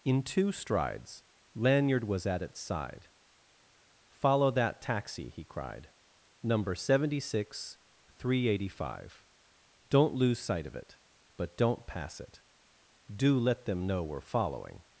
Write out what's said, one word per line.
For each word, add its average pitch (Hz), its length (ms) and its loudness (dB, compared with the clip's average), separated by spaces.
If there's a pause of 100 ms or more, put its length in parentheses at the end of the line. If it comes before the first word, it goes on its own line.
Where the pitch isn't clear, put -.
In 135 200 4
two 196 280 2
strides 64 720 -4 (300)
Lanyard 131 500 4
was 101 220 0
at 90 160 0
its - 180 -10
side. - 480 -6 (1000)
"Follow 139 420 4
that 120 300 0
taxi!" 101 480 -4
he 82 140 -12
cried 65 460 -10 (520)
"number 107 340 2
seventy 143 440 2
six, - 580 -6 (320)
three 127 380 0
eighty 98 200 2
five. 53 580 -10 (640)
Don't 143 240 4
lose 127 260 2
sight 85 260 -4
of 67 100 -12
it, - 220 -14 (400)
but 87 200 -6
don't 117 300 0
pass - 320 -8
it - 220 -18 (760)
do 135 220 4
let 120 280 0
them 92 220 -2
know 92 160 0
we're 73 180 -6
following!" 62 600 -4 (160)